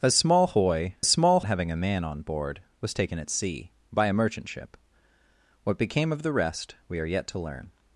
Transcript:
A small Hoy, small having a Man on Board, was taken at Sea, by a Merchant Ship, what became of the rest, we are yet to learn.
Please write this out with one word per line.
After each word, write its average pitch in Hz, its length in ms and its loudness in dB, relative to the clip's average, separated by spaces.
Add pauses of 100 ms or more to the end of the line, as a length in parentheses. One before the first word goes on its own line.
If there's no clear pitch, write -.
A 131 60 4
small 175 380 4
Hoy, 90 540 2
small 175 420 4
having 87 260 -2
a 82 60 -2
Man 92 260 0
on 76 200 -6
Board, 73 400 -6 (180)
was - 140 -6
taken 85 240 -2
at 76 100 -8
Sea, 87 420 -6 (220)
by 107 140 2
a 98 80 0
Merchant 110 340 -2
Ship, - 260 -14 (880)
what 101 140 -2
became 147 340 0
of 151 120 -4
the 160 100 -2
rest, 85 420 -2 (140)
we 87 100 -4
are 80 60 -2
yet 90 220 -2
to - 120 -8
learn. 76 320 -10 (240)